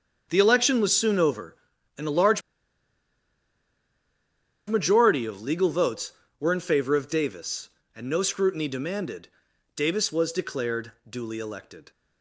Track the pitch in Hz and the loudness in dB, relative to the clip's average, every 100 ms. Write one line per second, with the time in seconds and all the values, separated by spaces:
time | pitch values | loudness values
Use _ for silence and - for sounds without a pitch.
0 | _ _ _ 175 202 240 233 254 202 - | _ _ _ 4 6 6 4 2 2 2
1 | 220 202 156 110 82 - _ _ _ - | 2 4 2 0 -10 -16 _ _ _ -8
2 | 151 151 196 214 - _ _ _ _ _ | -2 4 4 2 -4 _ _ _ _ _
3 | _ _ _ _ _ _ _ _ _ _ | _ _ _ _ _ _ _ _ _ _
4 | _ _ _ _ _ _ - 214 151 214 | _ _ _ _ _ _ -2 -2 4 6
5 | 233 151 113 98 113 170 185 151 147 110 | 6 4 -2 -6 -4 0 0 2 0 -2
6 | - _ _ _ 151 180 - 147 127 147 | -12 _ _ _ -2 -2 0 0 2 -2
7 | 120 160 143 90 - - - _ _ 110 | 0 -2 -2 -6 -10 -12 -12 _ _ -12
8 | 123 160 190 - 190 160 151 127 151 202 | -6 -4 -4 0 0 0 -6 -4 -6 -6
9 | 165 90 - _ _ _ _ - 151 196 | -6 -10 -14 _ _ _ _ -2 -2 0
10 | - 156 160 180 - 143 120 117 113 _ | -2 -2 -2 -2 -6 -4 -2 -4 -6 _
11 | 113 123 113 110 110 98 - 85 73 _ | -12 -8 -6 -6 -6 -10 -14 -20 -20 _
12 | _ _ | _ _